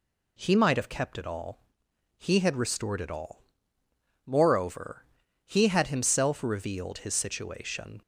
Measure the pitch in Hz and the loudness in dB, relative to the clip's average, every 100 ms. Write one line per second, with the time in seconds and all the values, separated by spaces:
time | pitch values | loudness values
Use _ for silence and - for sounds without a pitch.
0 | _ _ _ _ - 202 202 131 - - | _ _ _ _ 2 4 6 2 -2 -6
1 | 127 - 90 82 87 - _ _ _ _ | -6 -6 -8 -8 -8 -14 _ _ _ _
2 | _ _ - 190 180 135 120 - 113 98 | _ _ 0 2 2 0 -2 -2 -4 -4
3 | 78 78 80 - _ _ _ _ _ _ | -4 -6 -8 -16 _ _ _ _ _ _
4 | _ _ - 135 165 110 90 - - - | _ _ -2 4 6 4 0 -8 -14 -14
5 | _ _ _ _ _ 190 220 180 143 135 | _ _ _ _ _ 4 4 4 2 0
6 | - - 139 147 123 104 101 95 90 95 | 0 2 2 0 -4 -2 -4 -6 -6 -8
7 | 104 - - - 92 - - - 104 107 | -4 -4 -2 -6 -8 -10 -8 -8 -10 -16